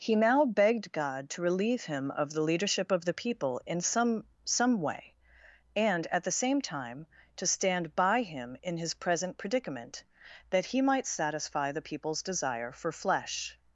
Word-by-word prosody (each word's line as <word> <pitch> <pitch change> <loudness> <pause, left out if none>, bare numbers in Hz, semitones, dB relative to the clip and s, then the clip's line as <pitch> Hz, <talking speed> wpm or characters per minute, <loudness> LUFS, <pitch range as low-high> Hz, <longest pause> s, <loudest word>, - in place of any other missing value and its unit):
He 225 - +3
now 240 +7 +6
begged 210 -4 +3
God 140 -2 -4
to 175 +2 -6
relieve 200 +8 +1
him 140 -3 -4
of 145 +1 -2
the 155 0 -1
leadership 185 +4 +1
of 185 -3 +1
the 175 - +1
people 165 - -3
in 170 +1 -2
some 230 +3 +2 0.2
some 240 -3 +3
way, 140 -3 -5 0.6
and 205 -6 +2
at 180 - 0
the 185 - -2
same 260 +7 +3
time 140 - -7 0.3
to 190 - -6
stand 180 -2 +2
by 195 +7 +4
him 130 - -10
in 180 -2 -4
his 165 -1 -3
present 180 0 -1
predicament, 255 +6 -5 0.5
that 185 -1 +2
he 260 +7 0
might 270 -2 +3
satisfy 150 -3 -1
the 155 0 -7
people's 155 0 -4
desire 130 -10 -2
for 165 +4 -5
flesh. 105 - -2
175 Hz, 170 wpm, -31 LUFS, 150-215 Hz, 0.6 s, now